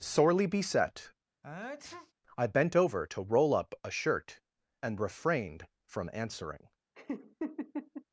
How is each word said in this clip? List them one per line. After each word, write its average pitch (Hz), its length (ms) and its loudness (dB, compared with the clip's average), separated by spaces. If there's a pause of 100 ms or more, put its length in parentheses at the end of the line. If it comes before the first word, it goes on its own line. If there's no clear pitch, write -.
Sorely 175 440 4
beset, - 640 0 (1300)
I 123 80 2
bent 147 320 2
over 113 340 2
to 101 120 -6
roll 127 300 4
up 92 280 0
a 98 100 -8
shirt, - 500 -2 (400)
and 113 180 -4
refrained 104 720 -2 (160)
from 90 300 -6
answering. 87 560 -8 (1400)